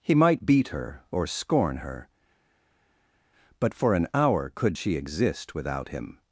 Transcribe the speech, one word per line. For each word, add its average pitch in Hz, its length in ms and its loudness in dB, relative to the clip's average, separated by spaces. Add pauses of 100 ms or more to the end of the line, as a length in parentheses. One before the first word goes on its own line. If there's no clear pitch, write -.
He 165 140 2
might 160 300 4
beat 139 240 4
her 69 420 -8
or 85 160 0
scorn 92 500 0
her, 65 320 -12 (1500)
but 113 160 0
for 117 200 2
an 85 200 4
hour 110 400 2
could 110 240 0
she 92 200 -2
exist 76 580 -4
without 69 360 -6
him. 58 300 -10 (120)